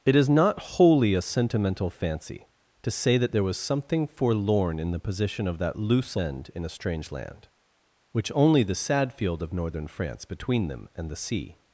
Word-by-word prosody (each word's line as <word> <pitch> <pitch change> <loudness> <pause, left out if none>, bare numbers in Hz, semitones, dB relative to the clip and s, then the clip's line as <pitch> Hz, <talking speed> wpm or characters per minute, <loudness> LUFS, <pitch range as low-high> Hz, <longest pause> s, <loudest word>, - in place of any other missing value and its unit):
It 135 - +5
is 145 -1 +6
not 160 +8 +5
wholly 155 - +6
a 90 - +2
sentimental 105 -4 -1
fancy 85 -3 -7 0.4
to - - -2
say 125 0 +3
that 120 -1 0
there 105 -2 +2
was 95 -1 -2
something 145 +2 -1
forlorn 105 - +1
in 85 +2 -3
the 85 - -4
position 105 +1 -3
of 85 -2 -3
that 85 -1 -3
loose 120 +4 0
end 70 -8 -4
in 85 - -6
a 80 - -7
strange 80 -4 -6
land, - - -12 0.6
which 110 -4 -2
only 145 -2 +6
the 95 -2 -3
sad 135 +7 +1
field 90 -6 -4
of 80 - -8
Northern 80 -4 -5
France - - -7
between 115 -8 -2
them 65 -4 -11
and 80 -2 -8
the 75 - -9
sea. - - -5
105 Hz, 195 wpm, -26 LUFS, 85-130 Hz, 0.6 s, is